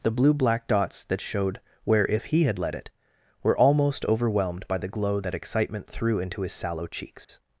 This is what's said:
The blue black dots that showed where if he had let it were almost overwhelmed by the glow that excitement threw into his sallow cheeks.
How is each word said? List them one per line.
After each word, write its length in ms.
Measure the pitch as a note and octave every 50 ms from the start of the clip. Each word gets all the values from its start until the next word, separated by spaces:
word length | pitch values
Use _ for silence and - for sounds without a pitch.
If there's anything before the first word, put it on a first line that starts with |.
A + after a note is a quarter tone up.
| -
The 80 | A#2
blue 220 | A2 B2 C3 D3 D3+
black 340 | D3 C3+ A#2 A2+ A2+ _
dots 360 | - A2 G2+ G2 - - - -
that 160 | - - F#2
showed 400 | - - - G2+ G2 F#2+ F#2+ - _ _ _ _ _
where 220 | - A2 G#2+ G2+
if 200 | - G2+ G#2 -
he 180 | - D3 E3 E3
had 140 | A#2+ G2
let 160 | G2 F2 D#2+ D#2+
it 160 | - - - _ _ _ _ _ _ _ _ _ _ -
were 140 | A2 -
almost 460 | - A#2+ C#3 D3 D3 C#3+ C#3+ C#3 - -
overwhelmed 640 | - A2 A#2 A#2+ A#2 G#2 G#2 F#2+ F2+ F2 F#2 -
by 120 | - F#2+ F#2
the 80 | F2+
glow 320 | F#2+ - A2 G#2 G2+ G2+ G2+
that 160 | F#2+ F#2+ F2+
excitement 520 | E2 - - - A2 A2 - - G#2 -
threw 320 | - - - A#2 A2+ A2+ F#2
into 220 | F#2 F#2 - -
his 120 | F#2+ F2+ -
sallow 340 | - - F2 E2+ D#2+ E2+
cheeks. 520 | E2 - - - - _ - - - - _ _ _ _ _